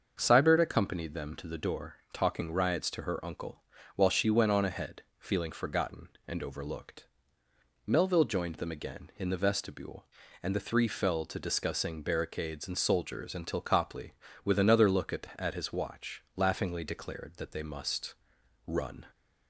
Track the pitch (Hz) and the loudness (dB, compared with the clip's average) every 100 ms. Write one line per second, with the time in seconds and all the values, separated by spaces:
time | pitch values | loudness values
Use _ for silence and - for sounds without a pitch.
0 | _ - - 123 156 160 160 - 101 90 | _ -6 6 8 8 6 6 2 2 -2
1 | 80 76 73 78 82 80 92 78 80 - | -4 -6 -6 -8 -6 -4 -2 -4 -8 -14
2 | _ - 90 - 82 85 92 85 - - | _ 0 0 0 -4 0 0 0 -4 -6
3 | 87 87 85 82 - - _ - - - | -4 -4 -6 -8 -10 -12 _ -20 -12 2
4 | 95 - 110 110 107 101 98 - 76 - | 4 4 4 4 6 4 2 -2 -8 -10
5 | _ _ - 92 82 - 82 85 73 - | _ _ -2 0 0 -6 -2 -2 -2 -6
6 | 80 _ - 85 73 69 71 67 - - | -16 _ -8 -6 -4 -6 -6 -6 -8 -20
7 | _ _ _ _ _ _ _ _ - 135 | _ _ _ _ _ _ _ _ 0 2
8 | 185 175 151 92 87 80 82 80 73 65 | 4 4 4 2 -2 -4 -6 -4 -6 -8
9 | 78 - 92 92 98 101 - - 71 - | -14 -4 -2 2 2 0 -6 -10 -12 -12
10 | _ - - - 90 98 - 117 117 - | _ -20 -20 -8 -2 -2 2 2 2 2
11 | 98 82 80 - 87 - 87 82 90 80 | 0 0 -2 -6 -4 -2 -2 -2 -4 -4
12 | 76 82 82 - 80 80 - 90 - 92 | -2 0 -2 -4 -6 -6 -6 -4 2 2
13 | 80 55 - 87 85 - - 90 80 65 | 0 -8 -8 -8 -4 -6 2 2 2 -8
14 | - _ - - 98 95 101 113 104 95 | -10 _ -20 -6 2 4 6 8 6 4
15 | 85 - - - 90 87 - 90 82 - | 0 -8 -8 -6 -4 -4 -4 -4 -4 -8
16 | - - _ - 95 95 95 87 80 85 | -14 -14 _ 0 0 2 -2 -4 -6 -8
17 | - - - - - 78 76 71 73 - | -8 -10 -12 -10 -8 -6 -6 -6 -6 -6
18 | - - _ _ _ _ - 82 64 - | -8 -16 _ _ _ _ -4 -4 -4 -10
19 | - _ _ _ | -18 _ _ _